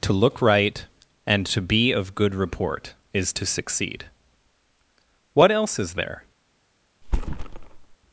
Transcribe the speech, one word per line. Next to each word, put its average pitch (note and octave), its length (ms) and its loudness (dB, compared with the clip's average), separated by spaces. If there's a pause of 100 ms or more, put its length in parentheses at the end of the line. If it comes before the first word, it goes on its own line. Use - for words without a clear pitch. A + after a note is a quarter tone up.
To - 120 0
look G#2+ 280 2
right G#2 440 4 (400)
and G2+ 220 2
to - 140 -2
be A2 300 2
of F#2+ 240 -2
good G#2 180 0
report F#2 640 -4 (180)
is F#2 220 -2
to - 100 -4
succeed. - 640 -6 (1300)
What F3 160 8
else G#3+ 280 -2
is F2 160 -4
there? - 300 -6 (1900)